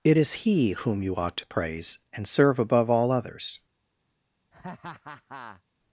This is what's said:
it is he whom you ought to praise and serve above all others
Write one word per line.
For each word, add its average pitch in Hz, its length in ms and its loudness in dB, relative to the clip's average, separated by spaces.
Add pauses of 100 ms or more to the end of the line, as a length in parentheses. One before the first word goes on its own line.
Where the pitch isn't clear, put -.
it 156 140 6
is 151 320 2
he 156 240 2
whom 98 320 -2
you 95 140 -2
ought 87 200 -4
to - 100 -12
praise 82 520 -4 (140)
and 104 120 -8
serve 143 320 4
above 117 320 2
all 120 220 2
others - 480 -6 (2250)